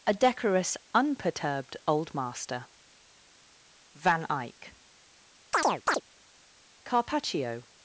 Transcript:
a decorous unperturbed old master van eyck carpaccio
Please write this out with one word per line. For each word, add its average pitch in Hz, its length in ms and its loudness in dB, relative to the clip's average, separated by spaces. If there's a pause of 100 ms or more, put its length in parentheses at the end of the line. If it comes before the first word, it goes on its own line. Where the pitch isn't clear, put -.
a 214 60 2
decorous 196 640 2 (180)
unperturbed 170 800 0 (100)
old 156 280 0
master 123 500 -6 (1300)
van 165 380 2
eyck 131 420 -6 (2000)
carpaccio 156 800 -2 (180)